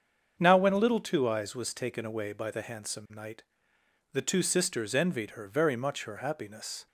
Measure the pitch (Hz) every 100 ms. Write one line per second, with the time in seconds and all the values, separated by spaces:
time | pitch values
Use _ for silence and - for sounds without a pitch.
0 | _ _ _ _ 175 185 190 196 233 226
1 | - 165 123 110 104 127 113 - 123 120
2 | 110 110 104 101 110 110 107 113 104 -
3 | 104 107 110 110 _ _ _ _ _ _
4 | _ 135 - 190 160 180 175 123 107 127
5 | 180 135 104 - 101 123 160 120 139 -
6 | - 101 127 156 104 107 - - -